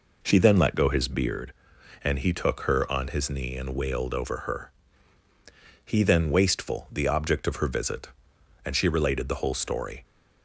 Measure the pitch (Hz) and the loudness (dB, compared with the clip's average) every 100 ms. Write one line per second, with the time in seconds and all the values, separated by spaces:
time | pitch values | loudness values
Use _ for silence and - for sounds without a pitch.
0 | _ _ - 98 107 101 73 - 69 67 | _ _ 2 6 8 8 4 4 2 2
1 | 67 65 60 50 - - _ - - - | 0 -2 -2 -4 -10 -18 _ -20 -20 -8
2 | 71 69 90 85 - - - 65 - 67 | -4 0 0 0 -2 -2 0 0 0 -4
3 | 64 90 - 69 64 64 65 65 67 64 | -2 -4 -4 -4 -6 -6 -6 -4 -4 -4
4 | 64 64 62 58 - - - _ _ _ | -4 -4 -4 -6 -6 -8 -10 _ _ _
5 | _ _ _ _ - - - - - 107 | _ _ _ _ -20 -20 -20 -20 -2 2
6 | 98 85 80 80 95 - - 55 - - | 4 4 4 4 2 0 -4 -6 -6 -2
7 | 69 76 78 76 - - 71 60 55 53 | 0 0 0 0 0 -2 -2 -2 -4 -6
8 | - - _ _ _ _ - 69 90 78 | -10 -20 _ _ _ _ -6 0 0 2
9 | 71 65 65 69 67 65 - 58 52 50 | 0 -2 -4 -4 -4 -4 -4 -4 -6 -12
10 | _ _ _ _ | _ _ _ _